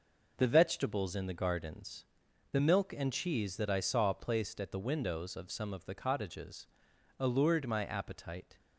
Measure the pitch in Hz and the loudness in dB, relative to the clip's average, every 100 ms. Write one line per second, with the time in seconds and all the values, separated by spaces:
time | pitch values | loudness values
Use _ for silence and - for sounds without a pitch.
0 | _ _ _ - 123 143 175 - 123 104 | _ _ _ 0 6 6 6 2 0 0
1 | 95 98 95 87 92 87 80 - - - | 0 0 -2 0 0 0 -2 -10 -14 -16
2 | _ _ _ _ _ 139 147 190 190 143 | _ _ _ _ _ 2 6 4 2 -2
3 | 135 - 180 135 101 - 104 98 - 127 | -2 -2 -2 0 -2 -2 0 0 2 2
4 | 104 95 - 113 104 - 98 98 107 156 | 2 0 0 0 0 -4 -4 -4 -2 0
5 | 101 82 90 92 90 - 104 95 - 98 | 0 -2 -4 -8 -10 -6 -4 -4 -8 -6
6 | 127 139 98 - 78 - - _ _ _ | -2 -2 -4 -8 -10 -12 -18 _ _ _
7 | _ - 131 123 151 165 127 110 101 101 | _ -2 0 4 4 2 0 -2 -2 -4
8 | 98 - - 87 - - _ | -4 -10 -8 -10 -12 -20 _